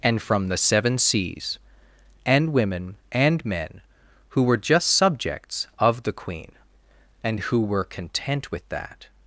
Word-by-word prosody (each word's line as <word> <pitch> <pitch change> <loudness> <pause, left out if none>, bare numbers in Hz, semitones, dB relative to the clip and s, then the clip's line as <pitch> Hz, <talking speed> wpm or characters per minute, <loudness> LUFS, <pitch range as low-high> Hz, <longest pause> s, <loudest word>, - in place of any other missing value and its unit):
and 115 -3 +2
from 100 -3 0
the 90 -1 -2
Seven 120 +6 +3
Seas, 105 -7 +1 0.7
and 145 +5 +4
women 95 -6 -1 0.2
and 150 +5 +2
men 85 -8 -6 0.5
who 130 - +2
were 125 -1 +4
just 160 +11 +4
subjects 190 -9 0
of 115 +1 +3
the 105 - -2
Queen 85 -5 -12 0.7
and 110 -2 -2
who 115 +4 0
were 100 -3 -1
content 115 - -5
with - - -9
that. - - -10
115 Hz, 145 wpm, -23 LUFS, 95-130 Hz, 0.7 s, and